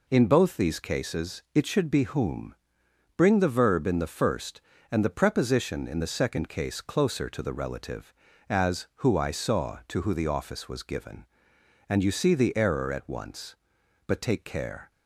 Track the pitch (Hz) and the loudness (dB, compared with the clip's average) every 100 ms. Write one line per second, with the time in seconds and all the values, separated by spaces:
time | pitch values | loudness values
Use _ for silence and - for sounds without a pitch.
0 | _ 127 110 151 185 - 90 76 - 71 | _ 6 8 6 6 4 0 0 -4 -4
1 | - 85 85 - _ 151 - - 165 147 | -2 -6 -6 -10 _ -2 2 -2 2 0
2 | 123 147 98 58 55 - _ _ _ _ | 0 0 -2 -4 -10 -18 _ _ _ _
3 | _ - 180 214 180 120 120 85 78 87 | _ 4 4 6 4 4 4 4 2 0
4 | 82 - 117 64 - - _ _ _ 113 | -2 0 0 0 -10 -16 _ _ _ 0
5 | 92 - 202 208 123 127 - 73 62 80 | 0 2 0 2 0 0 0 -6 -4 -4
6 | 80 - 127 - 82 - 67 - - - | -4 -2 -2 -2 -4 -4 -6 -6 -6 0
7 | 143 - 64 - 67 65 65 60 - 57 | 0 -2 -8 -6 -6 -6 -6 -6 -10 -10
8 | - _ _ _ _ 101 92 90 - _ | -12 _ _ _ _ 2 2 0 -8 _
9 | 135 90 71 73 - 104 64 55 - 92 | 2 2 0 -4 -2 -2 -2 -10 -6 -4
10 | 85 82 78 71 - - - 65 - 67 | -2 -2 -2 -4 -6 -14 -12 -12 -8 -10
11 | - 50 - _ _ _ _ _ _ 101 | -10 -18 -20 _ _ _ _ _ _ 0
12 | 95 - 180 160 113 110 107 71 65 69 | 2 2 2 4 2 2 0 0 -2 -6
13 | - 60 50 - - - _ _ _ _ | -6 -10 -10 -14 -18 -20 _ _ _ _
14 | - 95 - 95 - 82 60 50 - _ | -4 -4 -2 -4 -4 -8 -6 -10 -18 _